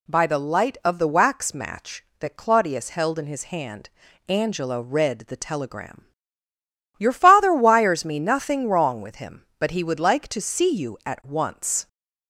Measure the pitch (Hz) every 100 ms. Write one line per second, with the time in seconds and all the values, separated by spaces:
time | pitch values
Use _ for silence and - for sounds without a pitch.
0 | - 165 165 147 143 170 247 - 175 175
1 | 160 160 240 269 - 143 113 - - -
2 | _ _ 147 - - 226 175 127 - -
3 | 160 160 147 147 - 175 127 107 - _
4 | - _ - 196 226 185 131 120 120 143
5 | 151 113 120 127 - 151 131 104 90 -
6 | _ _ _ _ _ _ _ _ _ _
7 | 214 254 359 403 392 320 226 226 208 165
8 | 160 147 170 269 - 277 240 180 147 117
9 | 101 - 107 - _ _ 151 175 165 156
10 | 170 277 - 220 - - 370 240 120 101
11 | - 131 135 147 131 - - - - _
12 | _ _